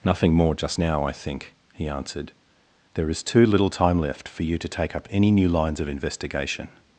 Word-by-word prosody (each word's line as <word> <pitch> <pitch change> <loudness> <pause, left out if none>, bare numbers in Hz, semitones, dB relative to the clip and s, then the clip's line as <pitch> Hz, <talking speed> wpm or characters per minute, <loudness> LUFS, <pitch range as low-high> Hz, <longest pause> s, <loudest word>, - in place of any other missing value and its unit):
"Nothing 90 -2 +3
more 80 -2 +4
just - - -4
now, 80 -4 +1
I 70 - -2
think," - - -10 0.2
he 75 - -6
answered. 70 -2 -8 0.6
"There 80 -2 -2
is 80 - -3
too 120 0 +6
little 100 -3 +4
time 90 -1 +2
left 70 -4 -5
for - - -7
you 85 +1 -1
to - - -7
take - - -4
up - - -9
any 100 +1 +4
new 95 -4 +5
lines 80 -2 0
of 75 - -4
investigation. 70 -1 -5
85 Hz, 205 wpm, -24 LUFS, 75-95 Hz, 0.6 s, too